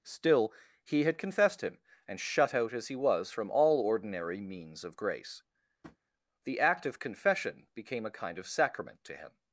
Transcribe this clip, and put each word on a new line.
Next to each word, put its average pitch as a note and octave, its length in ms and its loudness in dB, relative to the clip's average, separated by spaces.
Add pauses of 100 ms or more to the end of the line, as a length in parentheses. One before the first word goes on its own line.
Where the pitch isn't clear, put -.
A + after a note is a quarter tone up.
Still, C3+ 480 4 (320)
he D3 200 2
had D#3+ 140 2
confessed G3 440 2
him. - 180 -4 (280)
And F#2+ 120 -8
shut - 340 2
out A#2+ 200 0
as A#2 160 -6
he C3+ 60 -6
was A2 360 2
from G#2 180 -4
all D3+ 300 4
ordinary G2+ 640 -2
"means F2 420 -12
of F2 140 -12
grace," - 460 -6 (1000)
the C3+ 160 -2
act E3 240 2
of C3 120 -4
confession - 800 -2
became A2+ 300 -8
a G#2 100 -8
kind E2+ 240 -8
of F#2+ 80 -12
sacrament - 580 -2
to C#2 120 -12
him. D2 140 -18 (220)